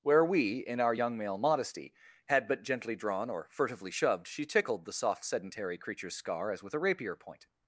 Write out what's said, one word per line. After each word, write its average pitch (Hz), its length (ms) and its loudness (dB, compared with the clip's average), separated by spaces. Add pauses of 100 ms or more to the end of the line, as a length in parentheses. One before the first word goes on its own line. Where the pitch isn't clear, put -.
Where 151 220 8
we, 135 340 2
in 120 200 -4
our 117 160 4
young 120 240 0
male 101 220 -4
modesty, 120 540 0 (360)
had 139 180 4
but 135 160 0
gently 117 320 -4
drawn 104 340 -2
or 87 220 -6
furtively 113 400 -2
shoved, 101 380 0
she 147 180 -8
tickled 120 380 0
the 98 80 -10
soft, - 320 -2
sedentary 92 520 -4
creature's 95 380 -10
scar 95 380 -4
as 92 100 -6
with 98 100 -10
a 151 60 -2
rapier 160 380 -2
point. - 320 -20 (180)